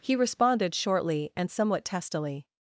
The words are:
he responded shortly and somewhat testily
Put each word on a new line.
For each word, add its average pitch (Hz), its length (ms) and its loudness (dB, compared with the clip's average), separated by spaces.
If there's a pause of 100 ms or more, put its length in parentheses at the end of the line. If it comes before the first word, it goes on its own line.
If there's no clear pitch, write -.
he 262 140 2
responded 240 600 2
shortly 160 600 0
and 180 160 -2
somewhat 214 320 0
testily 151 640 -6 (160)